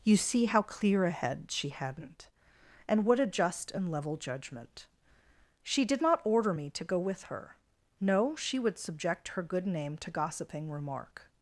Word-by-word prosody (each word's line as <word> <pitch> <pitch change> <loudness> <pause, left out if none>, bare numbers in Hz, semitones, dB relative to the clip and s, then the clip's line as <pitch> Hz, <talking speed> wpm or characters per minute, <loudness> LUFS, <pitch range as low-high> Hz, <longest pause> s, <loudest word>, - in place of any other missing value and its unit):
You 215 -2 +8
see 235 +4 +3
how 220 -1 +5
clear 200 -1 +2
a 175 - +2
head - - -4
she 145 - -1
hadn't, 135 +2 -10 0.6
and 215 -1 +4
what 245 +2 +6
a 275 - +4
just 175 -2 0
and 190 -3 -3
level 150 0 -3
judgment. 130 -4 -10 0.8
She 275 -2 +2
did 275 +5 +1
not 325 0 +5
order 215 -2 +4
me 150 -4 -5
to 160 - -6
go 180 +1 0
with 190 +1 -3
her; - - -11 0.4
no, 200 +9 +3
she 265 -4 -1
would 220 -5 0
subject 170 0 -4
her 190 - -4
good 180 +2 -3
name 155 -5 -3
to 185 - -9
gossiping 155 -1 -4
remark. 145 -2 -9
180 Hz, 180 wpm, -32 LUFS, 150-215 Hz, 0.8 s, You